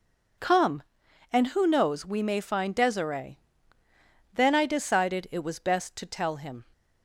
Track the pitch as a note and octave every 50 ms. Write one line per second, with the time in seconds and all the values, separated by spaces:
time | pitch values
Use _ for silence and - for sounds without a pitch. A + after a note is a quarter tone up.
0 | _ _ _ _ _ _ _ _ - - F4 F#4 D#4+ G3 D3 D3 - _ _ _
1 | _ _ _ _ - _ - B3 B3 B3+ - - F#4 E4+ D#4 C#4+ G3 D3+ D3 D3
2 | - F3+ G3+ G#3+ G#3+ G#3+ G3+ G#3 G3 - G#3 G3 F#3+ G3 F#3 - B3 B3 A3 G3+
3 | E3 D#3 D3 C#3 C3 C3 C3+ _ _ _ _ _ _ _ _ _ _ _ _ _
4 | _ _ _ _ _ _ _ - B3+ C4+ D4 D4+ D4+ C#4+ D4+ D4 - - G#3+ F#3
5 | F#3 F#3 F#3 F#3 F3+ - - F3 D3 D#3+ D#3 - _ F#3 F3+ F#3 - - _ -
6 | F#3+ E3+ - - F3+ D#3+ D#3 C#3+ D3 D3+ B2+ A#2+ A2+ _ _ _ _ _ _ _